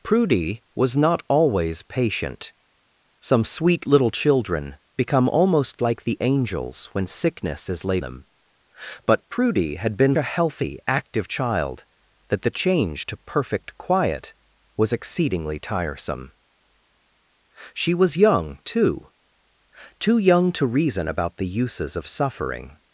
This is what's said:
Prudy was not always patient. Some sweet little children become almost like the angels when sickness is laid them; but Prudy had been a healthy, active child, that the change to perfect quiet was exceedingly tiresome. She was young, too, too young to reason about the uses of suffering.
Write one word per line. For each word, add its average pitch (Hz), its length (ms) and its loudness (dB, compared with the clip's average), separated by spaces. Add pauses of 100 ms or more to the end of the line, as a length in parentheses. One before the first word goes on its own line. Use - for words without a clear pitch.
Prudy 117 600 2 (120)
was 123 220 0
not 156 300 2
always 104 560 2
patient. - 680 -4 (680)
Some 113 260 2
sweet 170 400 0
little 135 240 4
children 95 680 0 (220)
become 127 320 2
almost 165 520 2
like 120 220 -2
the 117 180 -2
angels 104 720 -2
when 98 140 -2
sickness - 640 -2
is 92 160 -4
laid 95 180 0
them; 65 260 -10 (800)
but 226 240 4
Prudy 110 460 0
had 110 200 -4
been 135 200 4
a 135 220 -2
healthy, 160 500 -2
active 131 400 -2
child, 85 580 -4 (440)
that 101 140 -2
the 120 140 -2
change 113 500 0
to 104 100 -10
perfect - 600 -6
quiet 135 580 -2 (420)
was 110 160 2
exceedingly 87 680 -2
tiresome. 71 720 -6 (1400)
She - 200 -2
was 180 240 2
young, 98 460 4
too, 170 440 0 (920)
too 233 200 2
young 180 340 4
to 143 140 0
reason 113 420 0
about 85 280 -4
the 95 240 -2
uses 117 360 -4
of 78 100 -6
suffering. 67 680 -4 (180)